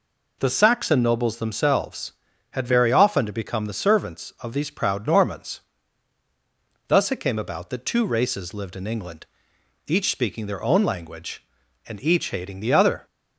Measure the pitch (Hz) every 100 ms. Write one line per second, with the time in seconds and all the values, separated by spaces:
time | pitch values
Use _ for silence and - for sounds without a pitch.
0 | _ _ _ _ 131 - 220 240 - 139
1 | 120 117 120 107 110 - 147 131 - -
2 | - _ _ _ _ - 120 123 120 135
3 | 202 156 107 107 113 113 107 101 190 214
4 | 104 82 - _ 120 131 147 - 104 101
5 | 113 185 139 78 - - _ _ _ _
6 | _ _ _ _ _ _ _ _ _ 165
7 | 190 262 143 110 95 82 87 120 - 233
8 | 208 117 123 98 87 104 95 92 98 113
9 | 90 80 - _ _ _ _ _ - 156
10 | - - 113 - 104 101 113 175 185 92
11 | 80 82 - - _ _ _ _ - 104
12 | 147 175 - 92 90 95 110 151 202 92
13 | _ _ _